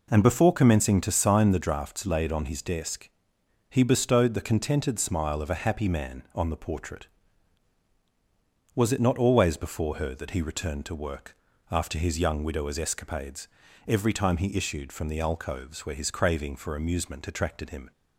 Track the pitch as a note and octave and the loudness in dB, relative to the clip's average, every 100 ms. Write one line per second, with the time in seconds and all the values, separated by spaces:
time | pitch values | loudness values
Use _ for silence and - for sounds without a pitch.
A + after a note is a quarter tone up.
0 | _ A2 A2 - E3+ F3 B2 G#2+ A2 G2 | _ 6 6 6 4 8 8 8 6 2
1 | G#2 - - G#2 G#2+ F#2 E2 D2 C#2+ - | 2 2 4 4 4 2 0 -4 -6 -8
2 | F#2+ E2 D#2+ D#2 D2+ D2+ - E2 D#2 - | -2 0 0 -2 -4 -8 -6 -6 -6 -12
3 | - _ _ _ _ _ _ C3+ B2 C3 | -14 _ _ _ _ _ _ 0 4 2
4 | - A#2+ B2 G#2 - A2 - D3 C#3+ G#2+ | 4 4 4 0 0 0 2 -2 0 -4
5 | - E2+ D#2 D2+ D2+ F2 A2+ G#2+ G2+ E2 | -2 -2 -2 -4 -4 -2 -2 -2 -2 -2
6 | C2+ B1+ - - D#2 D2 - D2+ - - | -4 -12 -12 -4 -4 -4 -8 -8 -10 -16
7 | - _ _ _ _ _ _ _ _ _ | -18 _ _ _ _ _ _ _ _ _
8 | _ _ _ _ _ _ _ - A#2 B2+ | _ _ _ _ _ _ _ 0 2 4
9 | A#2+ C3+ A#2+ B2 F2+ D2+ - - D#2 D#2 | 2 4 4 6 4 2 -8 -4 -4 -4
10 | C#2 C2+ D2 F#2+ D#2 - E2 D2 - D#2 | -6 -8 -6 -4 -4 -4 -6 -6 -8 -10
11 | D2 C2+ - _ _ _ _ E2 - D#2+ | -8 -10 -16 _ _ _ _ -2 -2 -2
12 | F2 D#2+ E2+ D2+ D#2 D#2+ C#2+ D2 D#2 - | -2 0 0 0 -4 -4 -4 -6 -6 -6
13 | - D#2 C#2 C#2 - _ _ - - G#2+ | -8 -8 -8 -14 -20 _ _ -16 -2 0
14 | A2 G2+ G2 E2+ G2 F#2+ - D2+ C#2 - | 2 0 0 2 0 -2 -4 -8 -10 -8
15 | D#2 D#2 D#2+ D#2+ - C2 C2 D#2 - D2 | -6 -2 -2 -4 -6 -10 -10 -14 -10 -8
16 | D2 - F#2 D#2+ D2 C#2 D2+ D2+ D#2+ F2 | -8 0 0 0 -4 -8 -8 -6 -2 -2
17 | - C#2 - - E2+ - D2+ C#2+ B1+ _ | -4 -10 -12 -6 -6 -6 -14 -14 -16 _
18 | _ | _